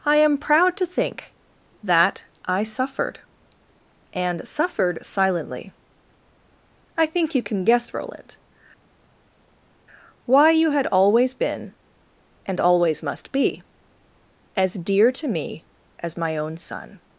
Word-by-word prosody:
I 295 -1 +3
am 300 -1 +4
proud 345 +6 +3
to 370 -2 0
think 360 - -5 0.5
that 170 -4 +3 0.2
I 185 +3 0
suffered, 255 +5 -2 0.9
and 180 -2 -3
suffered 295 - -1
silently. 185 -5 -1 1.2
I 325 - +4
think 320 -1 -2
you 255 - +2
can 200 -5 -3
guess, 240 +4 +2
Roland, - - -9 1.9
why 280 +5 +6
you 320 -1 +3
had 285 -2 +1
always 210 +7 +4
been, - - -5 0.7
and 190 -2 -4
always 175 -3 +3
must - - -6
be, 275 0 0 0.9
as 190 -1 +2
dear 200 +6 +3
to 290 +2 -2
me 160 -5 -5 0.4
as 170 -1 -3
my 165 -2 -2
own 155 +1 -5
son." 115 - -4
215 Hz, 120 wpm, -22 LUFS, 180-295 Hz, 1.9 s, why